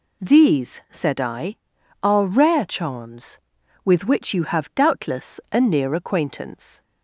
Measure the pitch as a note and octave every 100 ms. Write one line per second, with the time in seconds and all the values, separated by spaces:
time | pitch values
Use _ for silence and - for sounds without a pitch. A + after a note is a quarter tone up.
0 | _ _ F#3 D4 D4 D3 B2 - _ -
1 | D#3+ C3+ B2 A#2 E3+ A3+ _ _ _ _
2 | G3+ G#3 G3 G#3 D#4 E4 G3+ - D#3+ B2
3 | A#2 A#2+ - - _ _ _ _ - F3+
4 | F#3+ C#4 - F#3 D#3+ E3 - - G#3+ -
5 | - B2+ - - _ A#3 B3+ D3+ C3+ E3
6 | - F3+ C#3+ - - - - - _ _